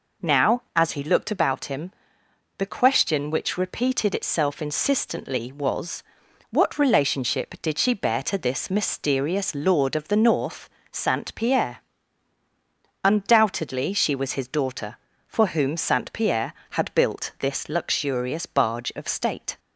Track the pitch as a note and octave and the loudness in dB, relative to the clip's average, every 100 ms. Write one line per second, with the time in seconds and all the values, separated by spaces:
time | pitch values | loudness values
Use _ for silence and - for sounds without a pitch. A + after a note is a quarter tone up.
0 | _ _ E3 C#3 D3+ A#3+ _ E3+ E3 D3 | _ _ 0 4 4 2 _ 0 0 0
1 | C#3+ F3+ - G3+ D3 C3+ - C#3 F3+ _ | 2 2 2 0 0 0 -4 -6 -6 _
2 | _ _ _ _ _ - G3 - B3+ - | _ _ _ _ _ -8 -6 2 2 2
3 | - D3 D3 D3+ - - F3+ - B3+ B3 | 0 0 0 -2 -2 -2 -4 0 -2 0
4 | G3+ - - - D3 - D3 - - C4+ | -2 -2 -2 0 0 0 -4 -2 0 0
5 | - D#3+ C#3 B2+ A#2+ C#3+ C#3 F2+ E3+ - | -2 -8 -4 -4 -4 -2 0 0 -4 -10
6 | _ _ _ _ _ A#3 - - C#4 F3+ | _ _ _ _ _ 0 0 2 4 4
7 | C#3 C3+ B2+ C3+ A#2+ - D#3+ D3+ - A3+ | 2 -2 -2 -4 -6 -6 -4 0 0 0
8 | A#2+ A#2 - F#3+ B2+ - - G3 - - | 0 0 -2 -2 -2 -2 -2 -2 -2 -4
9 | D3+ C3+ D3 F#3+ F#3+ C#3 E3 E3+ C3+ D#3 | 0 0 2 -2 -2 -2 2 4 2 0
10 | - G#3 A#3 C#3 C#3 - - _ _ - | 0 4 4 4 -2 -8 -20 _ _ -4
11 | - C3 - - A#3 C4 B2+ B2 _ _ | -2 -2 -4 -4 0 2 0 -6 _ _
12 | _ _ _ _ _ _ _ _ _ _ | _ _ _ _ _ _ _ _ _ _
13 | G3 G#3 - A#3 G#3+ - D3 B2+ C#3+ G3+ | 0 0 4 4 4 0 -4 -2 -2 -2
14 | - C3+ C3+ - B2 D3+ C3 - G#2+ - | -2 0 -2 -4 -2 -2 -2 -4 -10 -10
15 | _ _ _ - G#3 D#3+ C3+ D#3+ - C3 | _ _ _ 0 2 2 0 -2 0 0
16 | - - A3 A2+ C3 - _ - - - | 0 -2 0 0 -2 -10 _ -4 0 2
17 | B2 - - _ C#3 - - D#3+ - - | 2 0 -10 _ -4 -4 -4 -4 -2 -4
18 | C#3+ B2+ B2 D#3 - - A2+ A#2 B2 - | -2 -2 -4 -6 -2 2 2 0 -8 -8
19 | - - A#3 C#3+ - - _ | -8 -4 -4 -4 -10 -14 _